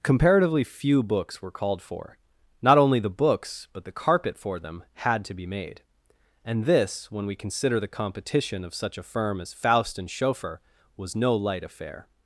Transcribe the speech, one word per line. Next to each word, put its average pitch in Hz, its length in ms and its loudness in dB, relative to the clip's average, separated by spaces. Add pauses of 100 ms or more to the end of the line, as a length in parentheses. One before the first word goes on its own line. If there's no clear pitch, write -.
Comparatively 160 600 4
few 139 400 2
books 101 380 -4
were 92 100 -12
called 101 300 -4
for, - 360 -14 (440)
not 135 160 8
only 135 220 6
the 101 100 -2
books, 117 640 -2
but 95 140 -14
the 92 60 -14
carpet - 460 0
for 92 220 -6
them, 85 240 -12 (120)
had 113 300 -2
to - 80 -10
be 92 120 -10
made; 92 360 -10 (640)
and 110 220 -2
this, 135 460 2
when 104 160 -4
we 101 80 -4
consider 117 440 -2
the 101 80 -4
competition 104 760 -4
of 87 100 -12
such - 240 -8
a 92 60 -12
firm 104 360 -2
as 85 140 -12
Faust - 460 2
and 92 100 -8
Schoeffer, 110 500 -4 (380)
was 92 180 -10
no 120 200 2
light 98 280 -2
affair. - 440 -14 (180)